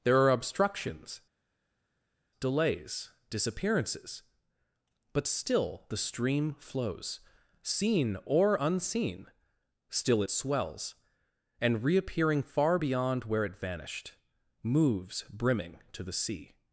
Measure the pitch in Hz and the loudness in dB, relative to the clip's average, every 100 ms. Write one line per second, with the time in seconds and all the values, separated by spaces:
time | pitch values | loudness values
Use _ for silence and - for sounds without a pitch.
0 | 165 131 135 127 - - 196 - - 78 | 6 6 6 4 0 2 2 2 -8 -8
1 | - - _ _ _ _ _ _ _ _ | -14 -18 _ _ _ _ _ _ _ _
2 | _ _ _ _ 131 139 160 82 65 - | _ _ _ _ -2 2 0 0 -6 -10
3 | - _ _ 107 - - 196 214 113 - | -12 _ _ -4 -4 -2 0 0 0 -8
4 | - - _ _ _ _ _ _ _ _ | -12 -16 _ _ _ _ _ _ _ _
5 | _ 143 - - - 240 87 82 _ 107 | _ -4 -2 -6 0 0 0 -4 _ -6
6 | - - 123 143 151 143 - 131 117 - | -6 -2 0 2 0 -4 -8 -4 -4 -4
7 | - - - _ _ _ - - 208 208 | -10 -12 -16 _ _ _ -8 -2 2 2
8 | 120 92 - 147 202 208 143 180 - 233 | 2 -2 2 4 4 2 2 0 -2 -2
9 | 170 90 - _ _ _ _ _ _ - | -4 -6 -16 _ _ _ _ _ _ -4
10 | - 113 98 - 131 139 87 - - - | 2 2 2 -2 -2 -2 -2 -8 -12 -14
11 | _ _ _ _ _ _ 120 113 127 185 | _ _ _ _ _ _ 0 2 2 2
12 | 185 - 160 151 - - 151 180 151 127 | 0 0 2 2 0 0 2 2 2 0
13 | 127 127 110 110 101 98 92 85 - - | 0 -2 0 0 0 -4 -6 -6 -8 -12
14 | - _ _ _ _ _ 113 139 156 101 | -14 _ _ _ _ _ 0 4 4 2
15 | 92 - - 107 120 117 85 82 - - | -4 -12 -12 0 2 2 -2 -12 -16 -10
16 | 92 - - 92 - _ _ | -8 -6 -6 -6 -10 _ _